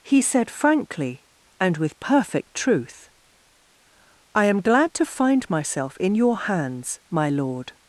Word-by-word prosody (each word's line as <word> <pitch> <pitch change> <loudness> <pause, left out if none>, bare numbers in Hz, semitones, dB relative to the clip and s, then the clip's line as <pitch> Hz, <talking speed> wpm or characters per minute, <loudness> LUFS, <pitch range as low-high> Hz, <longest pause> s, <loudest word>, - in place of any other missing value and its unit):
He 275 -1 +4
said 250 -2 +2
frankly, 165 - -1 0.3
and 185 -3 +2
with 155 -1 -4
perfect 275 0 0
truth, - - -2 1.2
"I 210 -1 +4
am 200 -1 +2
glad 265 +9 +4
to 335 - +2
find 265 -3 +1
myself 145 -4 -3
in 190 +2 0
your 235 0 +1
hands, 130 -10 -4
my 155 -3 0
lord." 130 -3 -4
195 Hz, 135 wpm, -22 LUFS, -, 1.2 s, He